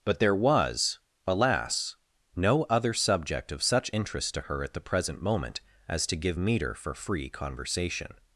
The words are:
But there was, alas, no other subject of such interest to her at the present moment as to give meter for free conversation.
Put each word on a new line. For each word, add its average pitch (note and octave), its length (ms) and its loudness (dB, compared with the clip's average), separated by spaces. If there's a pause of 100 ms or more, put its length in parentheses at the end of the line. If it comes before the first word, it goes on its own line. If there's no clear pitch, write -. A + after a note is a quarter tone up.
But G#2 160 0
there G#2 160 6
was, G2 640 2 (280)
alas, F#2+ 680 0 (400)
no A2+ 280 4
other A#2 300 2
subject D#2 580 0
of D2 100 -6
such - 300 2
interest - 440 -2
to C#2+ 60 -2
her C#2+ 220 -4
at C#2 100 -6
the - 80 -6
present - 400 -2
moment E2+ 400 -2 (260)
as E2+ 200 -2
to - 80 -2
give E2+ 220 -2
meter F2+ 400 0
for - 180 -8
free C#2+ 360 -4
conversation. C#2 840 -6 (220)